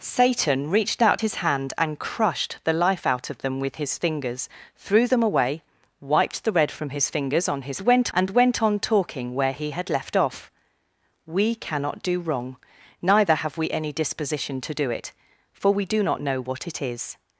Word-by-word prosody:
Satan 160 - +2
reached 210 +1 +2
out 220 - +5
his 220 -1 -1
hand 135 -5 -1
and 155 -2 0
crushed 220 -7 -1
the 160 - +2
life 175 +2 +1
out 125 0 0
of 140 - -8
them 135 0 -3
with 135 0 -3
his 150 -3 -3
fingers, 140 -7 -2 0.3
threw 225 +4 +3
them 255 -2 +3
away, 160 - +1 0.4
wiped 145 +2 +1
the 220 - +1
red 155 -4 +3
from 150 -2 -7
his 145 -1 +1
fingers 150 +3 0
on 140 -1 -2
his 135 +1 -6
went, 245 +3 +4
and 185 +1 +2
went 245 +2 +4
on 210 -2 +3
talking 155 - 0
where 135 0 +1
he 150 +2 -5
had 180 +4 -5
left - - -2
off: - - 0 0.8
"We 200 +8 +1
cannot 145 -9 -4
do 180 -1 0
wrong; 130 -7 -4 0.5
neither 195 -1 +5
have 155 0 -4
we 160 - -1
any 155 -1 -2
disposition 145 -3 -3
to 155 - -5
do 145 -4 -1
it, - - -5 0.4
for 200 - +2
we 200 0 +1
do 215 +3 0
not 190 - -1
know 135 -2 -1
what 130 +4 -6
it 170 - -6
is." 125 -3 -5
155 Hz, 195 wpm, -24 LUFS, 135-200 Hz, 0.8 s, out